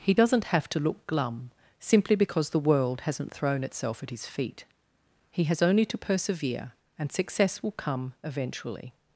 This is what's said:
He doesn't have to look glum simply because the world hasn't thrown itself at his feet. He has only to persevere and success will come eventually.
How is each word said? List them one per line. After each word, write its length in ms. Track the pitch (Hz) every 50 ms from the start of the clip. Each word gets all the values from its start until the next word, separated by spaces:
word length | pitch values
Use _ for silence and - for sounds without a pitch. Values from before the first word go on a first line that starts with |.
| -
He 120 | 196 190
doesn't 320 | 226 226 233 254 233 -
have 240 | - - 160 - -
to 100 | - 156
look 260 | 147 156 - - _
glum 440 | - 160 151 131 120 117 120 127 123 _ _ _ _ _
simply 380 | _ - - 226 208 196 - 220
because 360 | 196 202 - - 165 151 -
the 160 | - 160 143
world 340 | 151 151 139 131 123 127 127
hasn't 320 | - 160 139 - 143 - -
thrown 320 | - 151 139 139 135 131
itself 360 | 131 - - - 117 117 -
at 100 | - -
his 180 | 120 110 -
feet. 380 | - - - 131 110 - - - _ _ _ _ _ _ _ _ _ _ _ _ _
He 140 | _ - 170
has 180 | 147 170 -
only 240 | 175 175 190 214 220
to 100 | - -
persevere 760 | 214 - - 196 190 - - 185 160 151 127 120 120 - 123 _ _ _ _ _ -
and 120 | 156 143
success 520 | - - 180 - - - 202 185 - -
will 80 | - 214
come 420 | - - - 156 135 127 131 131 127 _
eventually. 720 | - 156 127 143 131 123 - - - 120 101 - - 120 _ _ _ _ _